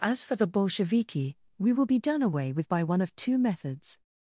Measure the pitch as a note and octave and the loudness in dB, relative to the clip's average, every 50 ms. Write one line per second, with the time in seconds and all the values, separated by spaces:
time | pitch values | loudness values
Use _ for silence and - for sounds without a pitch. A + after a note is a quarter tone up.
0 | - G#3 B3 - - - B3+ G3+ A3 E3+ F#3 G3+ G3 F#3+ - - G3 E3+ A3+ A#3 | 0 0 -2 -2 -4 -6 -2 0 0 0 2 0 0 0 0 -2 0 2 2 0
1 | A3 - - D3 C3+ C3+ C#3+ _ _ _ _ - F#3+ A#3+ B3 C4 C#4 A3+ C4 B3 | 0 0 -4 -4 -4 -4 -6 _ _ _ _ -2 0 2 2 2 2 2 2 2
2 | - D4 D4+ D4+ C4+ G3+ D3+ D3 C3+ C3 C3 D#3+ D#3 _ F#3 E3+ E3+ D#3+ F3 F#3 | 2 0 0 2 0 2 0 0 -2 -2 -2 -4 -2 _ 0 0 2 2 2 0
3 | F#3+ E3+ _ - - B3 B3+ B3+ B3 A#3 F3+ - - C#3 C3 C#3+ - - - _ | 0 -2 _ -6 -2 0 2 2 2 0 0 -2 -6 -8 -8 -8 -10 -14 -14 _
4 | _ _ _ _ | _ _ _ _